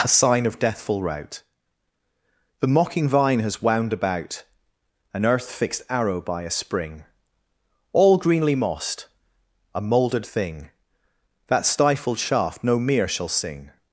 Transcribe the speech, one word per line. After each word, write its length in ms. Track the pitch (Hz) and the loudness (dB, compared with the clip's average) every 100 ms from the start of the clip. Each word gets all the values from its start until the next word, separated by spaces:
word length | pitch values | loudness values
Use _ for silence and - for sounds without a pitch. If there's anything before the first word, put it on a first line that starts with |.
a 40 | - | 2
sign 400 | - 131 123 117 | 2 4 2 0
of 100 | - | 0
deathful 460 | 113 107 - 101 | -2 -2 -4 -2
rout 400 | 90 76 76 - _ _ _ _ _ _ _ _ _ _ _ _ | -2 -6 -10 -18 _ _ _ _ _ _ _ _ _ _ _ _
The 80 | 135 | 2
mocking 400 | 143 170 175 143 | 2 2 0 2
vine 320 | 139 139 123 | 4 4 2
has 220 | 107 - | 0 0
wound 320 | 113 113 113 | 0 0 -2
about, 500 | 101 95 90 78 - - _ _ _ _ _ _ | -2 -2 -2 -6 -12 -14 _ _ _ _ _ _
An 120 | 98 | -2
earth 240 | 110 123 - | 2 0 -2
fixed 340 | - - - - | -6 -4 -4 -6
arrow 320 | 127 110 90 | -2 -2 -2
by 220 | 85 87 | -4 -6
a 60 | 85 | -4
spring, 540 | - - 98 80 80 - _ _ _ _ _ _ _ _ | -6 -4 -6 -6 -12 -20 _ _ _ _ _ _ _ _
All 240 | 165 196 185 | 4 6 6
greenly 380 | 165 165 151 | 4 2 2
mossed, 520 | 135 104 76 - - - _ _ _ _ _ _ | 0 -2 -4 -8 -10 -16 _ _ _ _ _ _
a 60 | 92 | -6
mouldered 440 | 104 120 123 120 | 2 2 2 -2
thing; 460 | - 113 92 78 69 _ _ _ _ _ _ _ _ | -2 -4 -4 -8 -16 _ _ _ _ _ _ _ _
That 180 | 123 | 0
stifled 540 | - - 147 139 - 110 | 0 2 2 2 -2 -4
shaft 440 | - 131 85 - | 0 0 0 -2
no 160 | 120 120 | 0 0
mere 280 | 123 131 95 | 2 0 0
shall 200 | - 87 | -4 -4
sing! 440 | - 87 71 71 _ _ | -4 -6 -10 -16 _ _